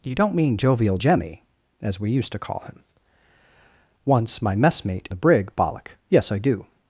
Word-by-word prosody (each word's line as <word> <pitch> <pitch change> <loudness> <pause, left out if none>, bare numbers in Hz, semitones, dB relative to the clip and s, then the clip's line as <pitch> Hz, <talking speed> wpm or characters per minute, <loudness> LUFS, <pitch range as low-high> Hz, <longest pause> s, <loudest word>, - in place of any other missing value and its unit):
You 130 -1 -7
don't 210 +5 +1
mean 150 -10 +1
Jovial 110 -4 +2
Jemmy, 90 - 0 0.4
as 100 -3 -4
we 105 +1 -4
used 130 -2 -2
to - - -7
call - - -9
him; - - -20 1.2
once 120 -4 +2
my 105 -4 -1
messmate 105 - +1
the 95 - -9
brig 90 - +3
"Bollock."'' - - -3
Yes, - - +4
I 100 - -1
do.' 110 -2 -1
115 Hz, 175 wpm, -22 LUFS, 100-130 Hz, 1.2 s, Yes